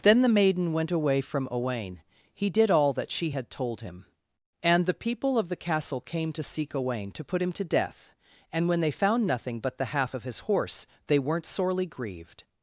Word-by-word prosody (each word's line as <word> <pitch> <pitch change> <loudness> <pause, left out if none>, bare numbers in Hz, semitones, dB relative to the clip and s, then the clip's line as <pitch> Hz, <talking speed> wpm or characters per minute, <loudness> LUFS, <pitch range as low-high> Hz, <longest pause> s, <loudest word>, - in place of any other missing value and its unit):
Then 215 +4 +9
the 255 - +6
maiden 190 -6 +4
went 160 +1 0
away 145 -5 +2
from 135 -1 -3
Owain, 120 -8 -3 0.3
he 200 0 -1
did 220 +2 +4
all 145 -4 +6
that - - -4
she 165 -3 -1
had 135 -4 -5
told 120 -5 -5
him. 90 +2 -12 0.6
And 170 +1 +5
the 180 - +2
people 240 +2 -1
of 215 - +1
the 180 - -3
castle 155 -6 -2
came 160 +1 -4
to 155 - -4
seek 150 0 -6
Owain 125 -7 -3
to 155 - -7
put 180 +4 -2
him 180 0 0
to 200 - -3
death; 170 - -1 0.4
and 165 +1 +1
when 175 -1 +2
they 160 -2 +2
found 210 - +2
nothing 125 -7 -2
but 130 +2 -4
the 135 - -1
half 135 -1 -1
of 130 - -5
his 125 -4 -7
horse, - - -1 0.2
they 145 -1 +5
weren't 155 +4 -1
sorely 185 -1 0
grieved. 95 - -10
155 Hz, 215 wpm, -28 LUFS, 130-180 Hz, 0.6 s, Then